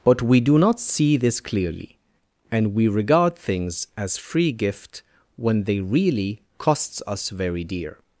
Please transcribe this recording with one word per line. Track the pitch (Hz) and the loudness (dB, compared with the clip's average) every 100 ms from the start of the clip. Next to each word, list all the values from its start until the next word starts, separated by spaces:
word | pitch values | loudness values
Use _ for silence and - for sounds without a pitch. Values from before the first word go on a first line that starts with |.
But | - 123 | 4 2
we | 117 127 | 4 4
do | 123 151 | 6 4
not | 196 233 | 4 0
see | - - 151 143 | -6 0 2 4
this | 120 - | 2 -2
clearly, | - 104 87 85 87 _ _ _ _ _ _ | -4 -4 -2 -6 -12 _ _ _ _ _ _
and | 113 107 | -2 0
we | 104 113 | 2 2
regard | 104 104 160 175 | 2 2 2 2
things | 170 - 92 90 85 - | -2 -4 -2 -4 -6 -12
as | - 98 - | -8 -8 -8
free | - 160 170 | -4 -2 -2
gift | 113 101 101 - - _ _ _ | 0 -4 -4 -16 -20 _ _ _
when | - 113 110 | -4 0 0
they | 101 101 | 0 -2
really | 92 135 190 117 98 107 _ _ | 0 2 2 0 -2 -6 _ _
costs | - 147 - - - | 0 0 -4 -10 -8
us | 101 - | -8 -8
very | 95 92 87 | -4 -4 -4
dear. | 85 92 78 - _ _ | -6 -6 -8 -12 _ _